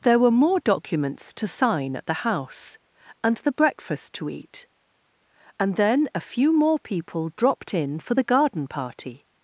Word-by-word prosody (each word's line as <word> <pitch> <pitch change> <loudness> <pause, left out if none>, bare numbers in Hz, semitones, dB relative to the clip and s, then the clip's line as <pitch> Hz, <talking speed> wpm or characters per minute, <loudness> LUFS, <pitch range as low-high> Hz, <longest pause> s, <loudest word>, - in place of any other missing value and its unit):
There 240 -2 +6
were 245 0 +6
more 305 +11 +5
documents 160 - -2
to 215 - -3
sign 170 - 0
at - - -10
the 160 +5 -3
house, 225 - -4 0.4
and 225 0 +2
the 290 - 0
breakfast 305 +3 -1
to - - -6
eat, - - -11 0.9
and 195 -1 +1
then 235 +10 +3
a - - 0
few 275 +6 +1
more 315 0 +4
people 165 - -5
dropped 260 +3 +1
in 150 -2 -2
for 240 +9 -3
the 265 +1 +3
garden 250 - +2
party. 130 -1 -8
225 Hz, 165 wpm, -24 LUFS, -, 0.9 s, There